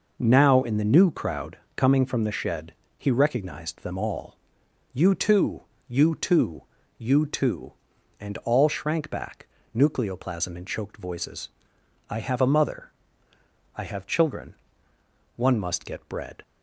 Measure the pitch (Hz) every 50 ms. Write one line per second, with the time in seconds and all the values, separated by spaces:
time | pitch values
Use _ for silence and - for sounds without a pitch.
0 | _ _ _ _ 131 113 123 135 147 143 135 131 131 123 107 104 104 104 117 170
1 | 196 175 - - - 95 78 71 69 76 - - _ _ _ - 139 131 135 135
2 | 131 131 - 117 110 107 104 - - 101 85 78 78 87 _ _ _ _ _ _
3 | - 143 123 120 139 151 - 113 90 90 76 73 76 - - _ - 90 90 92
4 | 104 110 90 - - - _ _ _ _ _ _ _ _ _ _ _ _ _ 123
5 | 160 196 190 - - - 214 202 165 110 87 - - _ _ _ _ - 120 127
6 | 151 165 160 - - - 180 160 127 90 80 67 - _ _ _ _ _ _ _
7 | 113 113 135 147 156 147 - - 147 123 92 71 64 69 _ _ _ _ _ _
8 | _ _ _ _ 104 101 101 - - 120 117 131 147 151 - - - 151 160 165
9 | 143 - - 78 58 - - _ - _ _ _ _ _ - 110 135 156 156 -
10 | 117 95 92 - - 92 85 85 - 92 87 87 92 - - - 104 95 - -
11 | - 90 87 85 - - - - - - _ _ _ _ _ _ _ _ _ _
12 | _ _ 110 113 - - 127 120 127 131 143 151 151 - - - - _ _ _
13 | _ _ _ _ _ _ _ _ _ _ _ _ _ _ _ - 98 - - 98
14 | - - - - 165 151 107 82 65 71 - _ _ _ _ _ _ _ _ _
15 | _ _ _ _ _ _ _ - 117 131 127 110 95 90 87 - - - 80 -
16 | _ _ 98 87 67 - - - - _ _ _